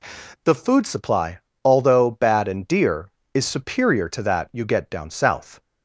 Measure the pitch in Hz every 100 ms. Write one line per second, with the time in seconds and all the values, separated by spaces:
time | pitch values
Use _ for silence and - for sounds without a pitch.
0 | - - - - - 160 - 269 214 -
1 | - 101 82 90 _ _ 135 131 127 127
2 | 120 113 117 107 101 95 95 185 135 78
3 | 90 _ _ 139 - 139 - - 254 123
4 | 85 - 101 90 78 117 110 110 - 90
5 | 78 - 131 73 - - _ _